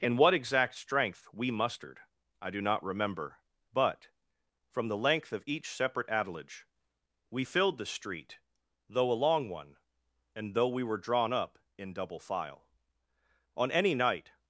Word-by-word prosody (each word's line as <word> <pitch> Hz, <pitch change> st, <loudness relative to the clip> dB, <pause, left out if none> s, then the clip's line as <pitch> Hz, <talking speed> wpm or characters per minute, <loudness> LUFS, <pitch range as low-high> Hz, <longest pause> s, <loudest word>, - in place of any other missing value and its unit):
In 120 Hz, 0 st, +2 dB
what 155 Hz, +6 st, +9 dB
exact 130 Hz, -5 st, +3 dB
strength -, -, -1 dB
we 125 Hz, +3 st, -2 dB
mustered 120 Hz, +1 st, -3 dB, 0.4 s
I -, -, -5 dB
do 100 Hz, +2 st, -5 dB
not 105 Hz, +1 st, +1 dB
remember; 100 Hz, -1 st, -4 dB, 0.3 s
but, -, -, +1 dB, 0.6 s
from 115 Hz, -, -2 dB
the 105 Hz, -2 st, -2 dB
length 150 Hz, +8 st, +3 dB
of -, -, -5 dB
each 150 Hz, +2 st, -4 dB
separate 130 Hz, -1 st, -2 dB
attelage, 105 Hz, -6 st, -3 dB, 0.7 s
we 130 Hz, +3 st, -1 dB
filled 180 Hz, +9 st, +2 dB
the -, -, -6 dB
street, -, -, -8 dB, 0.5 s
though 125 Hz, 0 st, +2 dB
a 120 Hz, -, +3 dB
long 150 Hz, 0 st, +3 dB
one, 70 Hz, -6 st, -12 dB, 0.6 s
and 105 Hz, -2 st, -8 dB
though 120 Hz, +1 st, +4 dB
we 125 Hz, 0 st, -2 dB
were 110 Hz, -3 st, -2 dB
drawn 120 Hz, +1 st, +1 dB
up -, -, -2 dB, 0.2 s
in 95 Hz, -2 st, -11 dB
double -, -, -7 dB
file. -, -, -7 dB, 0.9 s
On 125 Hz, +2 st, +1 dB
any 175 Hz, +1 st, +4 dB
night 125 Hz, -1 st, +1 dB
120 Hz, 155 wpm, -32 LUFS, 105-130 Hz, 0.9 s, what